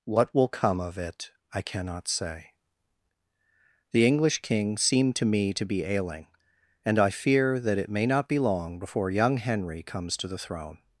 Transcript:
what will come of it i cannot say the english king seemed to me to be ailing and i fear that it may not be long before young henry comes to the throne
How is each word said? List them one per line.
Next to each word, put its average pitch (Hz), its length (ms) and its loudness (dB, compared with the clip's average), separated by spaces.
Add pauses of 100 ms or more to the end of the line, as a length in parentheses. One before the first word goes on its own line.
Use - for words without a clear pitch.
what 113 280 2
will 131 140 6
come 92 340 0
of 87 160 -8
it 85 340 -8 (220)
i 101 80 -2
cannot 90 460 -8
say 80 440 -6 (1400)
the 117 140 6
english 151 360 2
king 107 360 -2
seemed 131 400 2
to - 80 0
me 104 280 2
to 107 120 -4
be 95 180 -4
ailing 87 440 -4 (560)
and 107 140 2
i 101 120 6
fear 131 500 2
that 110 180 0
it 98 120 -2
may 104 160 0
not 135 220 0
be 147 120 0
long 87 400 0
before 95 320 -4
young 113 260 2
henry 98 460 -4
comes 87 340 -6
to - 100 -8
the 92 100 -8
throne 78 420 -10 (220)